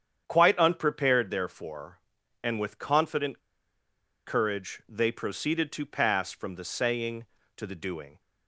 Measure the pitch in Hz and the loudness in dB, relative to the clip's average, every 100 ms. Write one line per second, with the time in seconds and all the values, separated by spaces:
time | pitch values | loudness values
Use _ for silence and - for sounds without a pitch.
0 | _ _ _ 165 175 196 165 175 156 - | _ _ _ 6 6 8 4 4 -2 2
1 | 135 127 104 98 90 - 80 76 78 92 | 2 4 2 -2 -2 -6 -10 -10 -12 -18
2 | _ _ _ _ 120 113 104 - - 147 | _ _ _ _ -4 -2 -4 -6 2 2
3 | 160 151 139 - _ _ _ _ _ _ | 2 -2 -4 -8 _ _ _ _ _ _
4 | _ _ - 127 107 101 95 - _ 110 | _ _ -4 0 0 -2 -6 -14 _ -2
5 | 117 117 107 98 147 160 151 - 143 - | -2 0 -6 -4 -2 -2 -2 -6 -8 0
6 | 117 98 92 - 98 90 87 - 120 120 | 2 2 -2 -8 -10 -8 -10 -2 -2 0
7 | 117 117 113 _ _ - 98 92 92 82 | -4 -8 -14 _ _ -12 -10 -6 -6 -6
8 | 71 73 _ _ | -10 -20 _ _